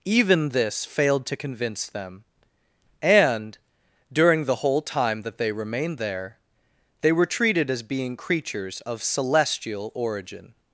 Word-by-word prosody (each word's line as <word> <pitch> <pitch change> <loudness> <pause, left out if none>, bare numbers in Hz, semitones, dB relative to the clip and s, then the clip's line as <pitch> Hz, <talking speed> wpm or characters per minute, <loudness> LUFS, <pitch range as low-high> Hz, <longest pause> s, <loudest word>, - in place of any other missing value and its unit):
Even 190 -7 +4
this 125 -5 -1
failed 140 -3 +1
to 140 - -3
convince 120 -7 -5
them 95 0 -11 0.8
and, 125 - +5 0.5
during 160 0 +5
the 130 -2 0
whole 140 +3 +1
time 110 -7 -1
that 115 -2 -9
they 110 - -1
remained 120 +9 -4
there, 95 -4 -6 0.6
they 155 - +5
were 175 +2 +4
treated 175 - +2
as 130 -3 -2
being 125 +1 -5
creatures 105 - -4
of 115 -2 -8
celestial 130 -7 0
origin. 105 -6 -7
130 Hz, 135 wpm, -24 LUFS, 110-155 Hz, 0.8 s, and